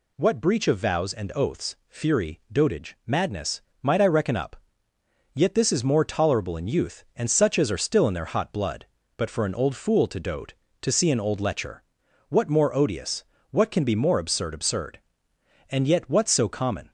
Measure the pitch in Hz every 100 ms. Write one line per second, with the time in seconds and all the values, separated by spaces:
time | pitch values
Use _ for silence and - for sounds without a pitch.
0 | _ - 185 139 156 220 180 104 101 87
1 | 98 - 101 - 107 65 - - _ -
2 | 156 143 80 80 _ 107 151 76 - -
3 | - 147 185 92 73 - _ _ 131 180
4 | 202 156 147 107 - - _ _ _ _
5 | _ _ _ 131 185 226 226 151 127 151
6 | 151 - 156 120 92 82 90 170 80 -
7 | _ - 117 - 208 190 123 95 - 220
8 | 131 87 80 107 90 104 95 67 - _
9 | _ - 117 - 101 95 135 131 - 220
10 | 113 98 87 76 - - _ _ - -
11 | 175 123 104 101 98 87 - - _ _
12 | _ _ _ 170 190 151 147 135 139 78
13 | 65 - _ _ _ 143 220 196 127 107
14 | 147 127 82 - 82 78 - 104 76 -
15 | _ _ _ _ _ _ _ 135 135 170
16 | - 165 220 - 110 - 131 120 -